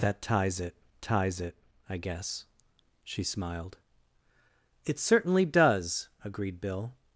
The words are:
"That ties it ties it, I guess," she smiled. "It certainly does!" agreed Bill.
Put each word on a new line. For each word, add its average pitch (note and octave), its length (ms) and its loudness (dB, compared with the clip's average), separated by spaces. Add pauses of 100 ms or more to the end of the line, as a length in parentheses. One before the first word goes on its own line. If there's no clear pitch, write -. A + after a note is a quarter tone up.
"That G2+ 220 -2
ties F#2+ 360 0
it F2+ 160 -8 (280)
ties F#2+ 360 0
it, F2 160 -8 (320)
I F#2+ 100 -6
guess," F2 480 -8 (580)
she - 180 -8
smiled. F2 560 -6 (1040)
"It D3 140 -4
certainly F#3 480 4
does!" B2 640 4 (160)
agreed G2 340 -6
Bill. G2+ 360 -6 (200)